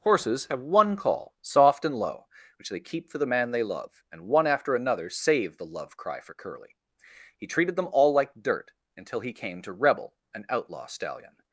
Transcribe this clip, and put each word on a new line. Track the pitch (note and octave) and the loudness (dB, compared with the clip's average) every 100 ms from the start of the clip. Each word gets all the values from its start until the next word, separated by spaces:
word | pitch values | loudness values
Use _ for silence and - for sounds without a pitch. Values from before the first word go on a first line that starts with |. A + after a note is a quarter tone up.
Horses | G#3 G3+ - C3 - | 4 2 2 -4 -4
have | C3 | -8
one | C#3 G3 G#3 | 2 4 4
call, | G3 - - - _ | 0 0 -2 -4 _
soft | - C#3+ C#3+ C#3+ | 2 8 8 6
and | D#3+ | -4
low, | B2 F2+ - _ - - _ | -2 -4 -6 _ -20 -20 _
which | - | -10
they | F2+ | -10
keep | - E3 - | -8 -10 -8
for | C#3+ | -4
the | C#3 | 0
man | B2 A#2+ | 0 0
they | A#2+ | -2
love, | G#2+ D#2+ - _ _ | -2 -4 -8 _ _
and | D#2+ | -18
one | F2+ D3 D#3 | 2 2 4
after | C#3+ - | 0 0
another | B2 B2+ G2+ F2 | -2 0 -2 -4
save | - - D3 F#2 - | -2 2 2 0 -8
the | |
love | E2+ D#2+ C#2+ - | -12 -10 -12 -12
cry | - B1+ | -10 -10
for | - | -14
Curly. | - G2 B1+ G1+ _ _ _ - - - _ | -16 -14 -14 -18 _ _ _ -20 -20 -20 _
He | G2 | -4
treated | - F3 | 0 0
them | F3 F3+ | 0 0
all | C#3 D3 | 4 6
like | C#3+ C#3 A2+ | 4 0 -4
dirt | B2 F#2+ - _ _ | -2 -2 -6 _ _
until | - G2 A#2 | -20 -10 -8
he | A#2+ | -8
came | A2+ G#2 F2+ | -10 -12 -12
to | G2+ | -12
Rebel, | F#2+ C#3+ A2+ - _ _ | 2 2 2 -4 _ _
an | G#2+ - | -18 -6
outlaw | A#2+ - D#2 - | -6 -6 -14 -14
stallion. | - D#2 B1+ - _ _ | -10 -10 -10 -18 _ _